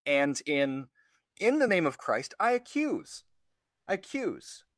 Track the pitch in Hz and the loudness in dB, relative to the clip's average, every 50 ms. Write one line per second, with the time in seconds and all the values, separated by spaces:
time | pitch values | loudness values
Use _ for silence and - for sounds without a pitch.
0 | _ 143 143 139 143 143 139 - - 147 147 139 139 135 135 135 131 _ _ _ | _ 2 2 4 4 2 0 -4 -4 -2 0 2 2 0 -2 -6 -10 _ _ _
1 | _ _ _ _ _ _ _ - 196 226 277 311 277 233 196 180 165 143 - - | _ _ _ _ _ _ _ 0 0 2 4 4 2 4 4 2 2 2 -2 -2
2 | - - 110 117 135 - - - 202 240 247 247 247 - - 285 302 294 175 92 | -2 -2 -2 -2 -2 -8 -4 0 0 2 2 0 -2 -4 -2 -2 0 0 -2 -4
3 | - - - - _ _ _ _ _ _ _ _ _ _ _ _ _ - 196 - | -6 -12 -18 -20 _ _ _ _ _ _ _ _ _ _ _ _ _ -4 -4 -4
4 | - - - 269 254 170 95 64 - - - - _ _ _ | -4 -6 -6 -2 -2 -2 -4 -6 -12 -18 -20 -20 _ _ _